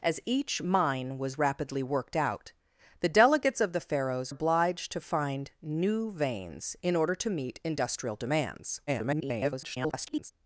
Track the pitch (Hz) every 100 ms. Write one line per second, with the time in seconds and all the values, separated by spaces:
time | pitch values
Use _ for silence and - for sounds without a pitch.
0 | - - - 262 285 - 180 190 156 135
1 | 127 135 135 139 143 131 139 135 131 139
2 | - 160 135 104 - _ _ _ - -
3 | 175 208 247 302 269 - 202 170 - 147
4 | 131 127 131 139 156 165 170 175 - 170
5 | - 160 143 139 139 _ 156 156 190 220
6 | 226 180 143 110 90 76 - - 180 175
7 | 160 185 226 175 127 - 165 143 123 -
8 | 123 107 120 151 113 - - - - 123
9 | 123 151 139 117 139 131 - 131 143 -
10 | - 302 - _